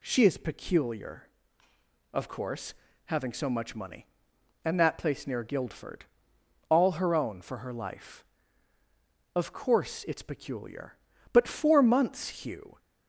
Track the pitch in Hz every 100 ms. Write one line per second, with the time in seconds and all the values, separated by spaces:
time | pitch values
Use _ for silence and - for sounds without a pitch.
0 | - - 208 - - - - 175 123 113
1 | - 101 - _ _ _ _ _ _ _
2 | _ 135 - - 98 143 - - _ _
3 | - 156 127 - 139 120 110 110 95 -
4 | _ _ _ _ _ _ 160 180 165 -
5 | 165 139 - 123 110 139 127 - - 50
6 | - _ _ _ _ _ _ 160 185 160
7 | 180 165 123 92 - 120 117 120 101 -
8 | - - _ _ _ _ _ _ _ _
9 | _ _ _ 180 165 - - 226 127 -
10 | - 147 - 147 - 113 - - - _
11 | _ _ - 240 - - 302 311 240 247
12 | - - - - 123 85 - - _ _